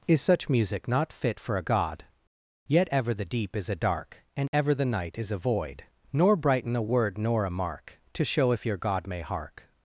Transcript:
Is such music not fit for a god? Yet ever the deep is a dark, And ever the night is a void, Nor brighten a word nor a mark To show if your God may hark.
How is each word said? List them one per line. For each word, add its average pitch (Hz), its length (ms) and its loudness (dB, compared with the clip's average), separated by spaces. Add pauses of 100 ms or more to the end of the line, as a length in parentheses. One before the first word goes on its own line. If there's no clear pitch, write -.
Is 165 140 4
such - 280 2
music 107 380 0
not 131 260 0
fit - 260 -2
for 107 180 -2
a 90 60 -2
god? 85 420 0 (640)
Yet 170 240 4
ever 120 220 0
the 101 120 -4
deep 107 300 -4
is 101 140 -2
a 104 60 0
dark, 85 480 -2 (120)
And 139 160 -2
ever 147 220 2
the 135 120 0
night 95 320 -2
is 107 140 -4
a 104 60 -2
void, 87 460 -2 (280)
Nor 180 240 4
brighten 131 400 0
a 120 60 0
word 110 360 0
nor 110 280 2
a 90 60 -2
mark 87 480 -6 (140)
To 156 120 0
show 131 260 2
if 120 140 -2
your 107 120 0
God 95 300 -2
may 90 140 -6
hark. 80 480 -8 (160)